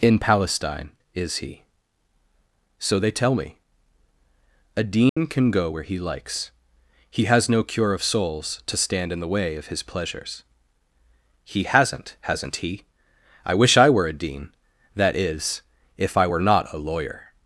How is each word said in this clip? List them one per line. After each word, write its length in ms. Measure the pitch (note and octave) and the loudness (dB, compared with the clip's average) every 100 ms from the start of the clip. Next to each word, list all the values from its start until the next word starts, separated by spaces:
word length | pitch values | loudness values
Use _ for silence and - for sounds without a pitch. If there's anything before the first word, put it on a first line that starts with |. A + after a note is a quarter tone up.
"In 160 | A#2 A2 | 6 4
Palestine, 720 | - G#2 F#2 - D2+ D2 C#2+ _ _ | 4 2 2 -2 -4 -6 -10 _ _
is 240 | F2+ E2+ - | -8 -6 -6
he?" 260 | C#2+ - _ _ _ _ _ _ _ _ _ _ _ _ | -10 -14 _ _ _ _ _ _ _ _ _ _ _ _
"So 180 | - G2+ | -2 0
they 140 | G#2+ | 0
tell 240 | - B2 | 0 0
me. 240 | B2 C#2 - _ _ _ _ _ _ _ _ _ _ _ | 0 -4 -14 _ _ _ _ _ _ _ _ _ _ _
A 80 | - | -4
dean 440 | G#2+ A2 B2+ D#3+ D#3+ | 0 2 2 2 -4
can 240 | - B2+ | 0 2
go 180 | G2+ E2+ | 2 -2
where 160 | D#2 | -6
he 160 | D2+ F#2 | -6 -6
likes. 520 | F2+ C2+ - - - _ _ _ _ _ _ | -4 -6 -8 -10 -10 _ _ _ _ _ _
He 160 | - G#2+ | -2 4
has 240 | A#2+ A2+ | 4 6
no 140 | A2+ | 2
cure 280 | G#2+ - G#2+ | 2 0 0
of 100 | F#2+ | 0
souls 600 | - A2 F2 D2+ - - - | 0 0 -2 -4 -8 -10 -6
to 120 | - | -4
stand 340 | - F#2+ F2 | -2 -2 -2
in 80 | F2 | -4
the 80 | E2+ | -2
way 280 | G2+ F2 D#2 | -2 -2 -4
of 120 | - | -8
his 140 | E2 | -10
pleasures." 600 | - F#2 E2+ - - - _ _ _ _ _ _ _ _ _ _ | -8 -8 -8 -8 -12 -16 _ _ _ _ _ _ _ _ _ _
"He 200 | - G2+ | -6 -4
hasn't, 520 | F#2 C3+ B2+ - - - | 2 2 2 -2 -14 -12
hasn't 340 | - D#2+ - - | -6 -4 -6 -8
he? 280 | F2 G2 _ _ _ _ _ _ | -8 -8 _ _ _ _ _ _
I 100 | - | -2
wish 220 | F#2 B2 B2+ | 4 6 6
I 140 | C#3 | 6
were 180 | A#2 E2 | 4 2
a 60 | |
dean; 400 | D2 D#2+ C#2 C#2 _ _ _ _ G2 | -4 -8 -8 -14 _ _ _ _ 0
that 220 | G2 D#2 | 0 0
is, 440 | F#2 D#2 - - _ _ _ - | -2 -4 -6 -8 _ _ _ -4
if 180 | F#2 G2 | -2 2
I 120 | |
were 160 | F2+ E2+ | 2 2
not 340 | G2 G2+ - | 4 2 2
a 20 | D#2 | -8
lawyer. 560 | D2+ E2 C#2+ - - _ | -6 -4 -6 -10 -18 _